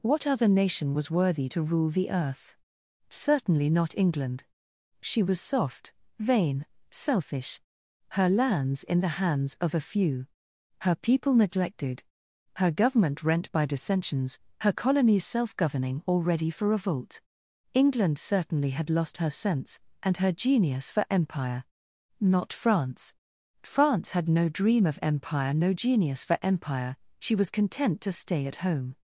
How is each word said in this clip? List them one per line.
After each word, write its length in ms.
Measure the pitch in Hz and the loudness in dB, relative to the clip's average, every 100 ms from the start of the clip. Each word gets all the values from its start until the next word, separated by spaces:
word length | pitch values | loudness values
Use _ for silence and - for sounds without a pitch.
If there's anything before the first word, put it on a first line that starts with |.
What 240 | 220 302 | 0 0
other 220 | 294 262 220 | 0 2 4
nation 480 | 196 196 - 143 | 4 2 0 -2
was 160 | 143 147 | -2 0
worthy 360 | 165 185 151 131 | 0 0 0 -2
to 140 | 175 | -2
rule 280 | 156 165 160 | 0 0 0
the 200 | 160 185 | 0 -2
earth? 460 | 185 147 135 - _ _ _ _ _ _ | -2 -4 -6 -14 _ _ _ _ _ _
Certainly 600 | - - 294 - 156 147 | -4 0 2 2 0 2
not 280 | 165 165 - | 0 0 0
England 460 | 190 147 127 127 _ _ _ _ _ _ | 0 0 -4 -6 _ _ _ _ _ _
she 220 | - 233 | -4 0
was 160 | 185 185 | 0 0
soft, 540 | - 269 147 - - _ - - | 0 -2 -2 -4 -20 _ -20 -6
vain, 460 | 220 240 160 139 - - _ | 0 2 2 -2 -6 -20 _
selfish 720 | - - 226 - 139 - - _ _ _ _ _ | -6 0 0 -2 -8 -8 -12 _ _ _ _ _
her 180 | - 185 | 0 2
lands 560 | 196 262 170 131 139 | 4 2 0 0 -4
in 160 | - 175 | 0 0
the 180 | 180 156 | 0 0
hands 380 | 185 143 139 - | 0 0 -2 -2
of 160 | 165 | -2
a 60 | 165 | -2
few, 440 | - 208 180 131 131 _ _ _ _ _ | -2 -2 0 -2 -8 _ _ _ _ _
her 140 | 185 | -2
people 380 | 170 - 262 285 | 0 2 2 4
neglected, 680 | 247 202 185 180 - 131 127 _ _ _ _ _ | 4 4 2 -2 -4 -6 -6 _ _ _ _ _
her 160 | - 185 | 0 0
government 520 | 156 233 254 160 143 | 2 2 4 2 0
rent 280 | 151 165 - | 0 0 -2
by 140 | 160 | -2
dissensions, 760 | 151 143 - 190 - 135 131 - - _ | -2 -2 0 -2 0 -2 -2 -6 -14 _
her 100 | 208 | -2
colonies 540 | - 247 285 240 202 | 0 0 4 4 4
self 300 | - 233 240 - | 2 -2 -4 -2
governing 440 | 160 135 131 131 | -2 0 -2 -4
or 160 | - 180 | -2 0
ready 280 | 170 165 160 | 0 0 -2
for 200 | - 208 | -2 0
revolt. 500 | 214 190 139 - - _ _ _ _ _ | 0 -2 -4 -6 -16 _ _ _ _ _
England 440 | 262 277 262 180 147 | 2 2 2 0 0
certainly 520 | - 196 165 151 143 | 0 -2 0 -2 -2
had 200 | 135 156 | -2 0
lost 280 | 160 165 - | 0 -2 -2
her 120 | 165 | -2
sense 520 | - 208 147 - - - - | 0 -2 -2 -4 -12 -14 -6
and 160 | 196 180 | -2 0
her 140 | 190 | 0
genius 600 | 170 254 269 160 131 - | 0 0 2 2 0 -2
for 140 | - - | -2 0
empire. 540 | 196 160 147 127 123 - _ _ _ _ _ | 0 0 -4 -4 -6 -10 _ _ _ _ _
Not 320 | 190 185 - | 2 2 -2
France. 600 | - 233 190 131 - - _ _ _ _ _ | -2 2 2 0 -6 -14 _ _ _ _ _
France 480 | - - 302 202 - | -4 2 4 2 -2
had 180 | 180 165 | -2 2
no 180 | 165 170 | 2 2
dream 380 | 160 202 240 | 2 2 4
of 140 | 175 143 | 2 0
empire, 520 | 156 147 - 147 135 | -2 -2 -2 -2 0
no 200 | 147 180 | 0 0
genius 520 | 185 247 247 156 131 | 0 0 2 0 -2
for 140 | - 170 | -2 -2
empire; 540 | 190 185 - 131 127 135 - _ | 0 -2 -2 -4 -4 -8 -16 _
she 160 | - | -4
was 140 | 208 196 | 0 0
content 540 | - 208 - 277 156 | 0 -2 0 -2 -2
to 100 | 202 | -4
stay 320 | 175 - 165 | -4 -2 -2
at 120 | 139 - | -2 -4
home. 400 | 180 151 127 - _ | -2 -2 -4 -10 _